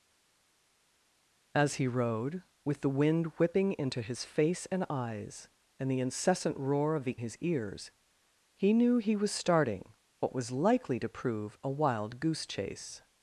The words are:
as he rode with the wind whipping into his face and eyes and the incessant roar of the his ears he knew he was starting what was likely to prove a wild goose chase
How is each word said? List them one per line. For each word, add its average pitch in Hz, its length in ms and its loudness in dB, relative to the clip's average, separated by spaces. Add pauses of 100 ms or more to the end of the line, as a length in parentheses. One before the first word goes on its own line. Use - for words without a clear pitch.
(1500)
as 147 200 4
he 135 120 0
rode 123 560 -2 (220)
with 147 160 -2
the 143 100 2
wind 151 360 4 (120)
whipping 190 360 2
into 131 280 -2
his 113 220 -6
face 160 420 0
and 185 220 -2
eyes 117 600 -6 (300)
and 135 120 -2
the 131 100 2
incessant 165 580 0
roar 143 380 0
of 139 80 -4
the 123 140 -4
his 113 220 -8
ears 123 500 -4 (640)
he 196 180 2
knew 240 260 6
he 214 180 2
was 202 160 0
starting 139 600 0 (260)
what - 140 -2
was 123 160 -4
likely 151 500 0
to 113 80 -4
prove 107 540 -4
a 139 60 -6
wild 123 520 -2
goose 156 260 -2
chase - 560 -8 (220)